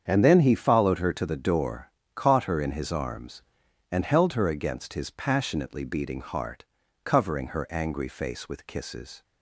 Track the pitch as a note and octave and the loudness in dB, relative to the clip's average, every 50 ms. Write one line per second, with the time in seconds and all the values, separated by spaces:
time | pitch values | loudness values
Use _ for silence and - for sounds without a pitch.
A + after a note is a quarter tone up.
0 | _ - F#2+ G2+ G#2 C#3+ F3 F3+ D3 C3 A#2 - - C3+ A#2+ A2+ G#2 F#2+ F2+ E2 | _ 2 4 6 8 8 8 8 8 6 4 4 4 4 4 6 6 4 2 2
1 | F2+ F2+ E2 - - D#2+ D#2+ C2+ B1+ F#2+ F2 D#2+ C#2+ B1 A1+ A1+ - _ _ _ | 0 -2 0 -2 -4 -4 -4 -2 0 0 0 0 0 -2 -6 -10 -14 _ _ _
2 | _ _ _ - - C#3 C#3 B2 - - F2 D#2 D2 C#2 C#2 D2+ D2+ - E2+ D#2 | _ _ _ 0 2 4 4 4 2 0 -2 -2 -2 -2 -4 -4 -6 -4 -4 -4
3 | C2+ B1 A1+ A1 A#1+ - - - _ _ _ _ _ _ _ _ _ _ F2 F2+ | -4 -6 -8 -10 -14 -16 -18 -20 _ _ _ _ _ _ _ _ _ _ -4 -4
4 | F#2 - C#3+ D#3+ F3+ F3+ D3+ A#2+ G2+ E2 D#2 D2 D2+ D2+ B1+ - - - - - | 0 2 4 4 4 2 2 0 0 0 0 -2 -4 -4 -6 -6 -10 -10 -8 -8
5 | C#2 - _ - - C#3 C3 C#3 C3 - - D#2 C2+ - - C#2+ C2+ B1 - D#2 | -8 -8 _ -8 -2 -2 0 0 -2 -2 -4 -4 -4 -4 -8 -10 -8 -4 -4 -4
6 | C#2+ C2 C2 C2+ C2+ - - D2+ A#1 A1+ A#1+ _ - _ _ _ _ _ _ _ | -4 -4 -6 -10 -8 -8 -8 -6 -6 -8 -10 _ -20 _ _ _ _ _ _ _
7 | _ - - C3+ G2+ F#2 D#2 C#2 C2 B1+ - D#2+ C#2 - E2+ E2 D#2+ D#2+ D2 C#2 | _ 0 0 2 2 0 -4 -4 -4 -4 -6 -6 -6 -4 -4 -4 -4 -2 -4 -4
8 | C2+ B1+ - - - B1+ A#1+ - - - C#2+ - - - - - - - - A#1+ | -6 -8 -6 -6 -6 -6 -6 -8 -10 -12 -12 -12 -12 -10 -10 -10 -10 -8 -12 -12
9 | B1+ - - - _ _ _ _ | -14 -14 -18 -20 _ _ _ _